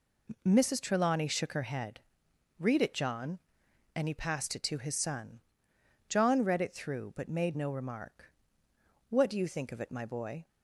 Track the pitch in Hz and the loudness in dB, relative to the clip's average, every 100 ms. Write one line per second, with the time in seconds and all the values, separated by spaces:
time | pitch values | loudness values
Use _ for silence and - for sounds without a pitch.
0 | _ _ - - 185 214 262 262 - 190 | _ _ -16 -2 6 6 6 -2 -2 2
1 | 170 160 151 - 160 151 117 135 110 - | 2 2 0 -2 -2 -4 -4 -4 -4 -8
2 | _ _ _ _ _ _ 180 285 262 - | _ _ _ _ _ _ 2 2 2 0
3 | 131 117 135 180 _ _ _ _ _ - | -2 -2 -6 -8 _ _ _ _ _ -4
4 | 156 151 170 151 - - - 147 139 - | -4 -4 -4 -4 -4 -4 -4 -4 -4 -2
5 | 165 135 107 117 _ _ _ _ _ _ | -2 -4 -8 -16 _ _ _ _ _ _
6 | _ 208 233 262 196 175 185 - - 131 | _ 4 6 6 4 2 2 -2 -6 -4
7 | 107 - - 160 175 147 143 135 131 117 | -6 -8 -4 0 0 0 -2 -4 -6 -8
8 | 95 - - _ _ _ _ _ _ _ | -12 -16 -20 _ _ _ _ _ _ _
9 | _ 240 254 208 180 160 131 117 117 123 | _ 4 4 2 -2 -2 -6 -6 -6 -6
10 | 113 120 110 139 - _ | -6 -6 -6 -8 -14 _